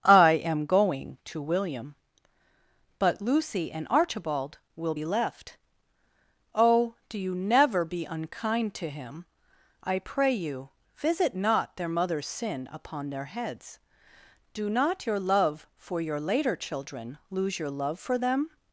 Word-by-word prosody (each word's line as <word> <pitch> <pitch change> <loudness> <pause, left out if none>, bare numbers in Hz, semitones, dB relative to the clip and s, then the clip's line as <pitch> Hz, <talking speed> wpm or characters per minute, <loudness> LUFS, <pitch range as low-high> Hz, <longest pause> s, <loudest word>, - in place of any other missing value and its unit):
"I 185 -4 +11
am 160 -1 0
going 185 -7 +2
to 160 - -7
William. 150 -4 -3 1.0
But 185 0 +2
Lucy 245 - 0
and 160 0 -6
Archibald 160 - +1 0.2
will 165 -1 -3
be 155 0 -4
left. 210 +8 -2 1.0
Oh, 235 +1 +5
do 215 - -7
you 185 -1 -3
never 200 -1 +5
be 170 0 -5
unkind 210 +8 -3
to 165 -4 -5
him! 145 +4 -11 0.6
I 185 0 0
pray 270 +7 +1
you, 145 - -5 0.3
visit 330 - +1
not 215 +4 +1
their 175 -2 -4
mother's 170 -3 -1
sin 135 - -5
upon 150 -2 -9
their 135 0 -6
heads! 235 +11 -8 0.7
Do 210 -1 -4
not 275 - +1
your 210 -2 +1
love 190 -5 +2
for 170 -2 -5
your 150 -2 -3
later 255 - +1
children, 140 -4 -8
lose 190 -1 -2
your 150 -3 -3
love 140 +5 -4
for 250 -1 -1
them!" 260 +5 0
180 Hz, 140 wpm, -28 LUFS, 150-225 Hz, 1.0 s, I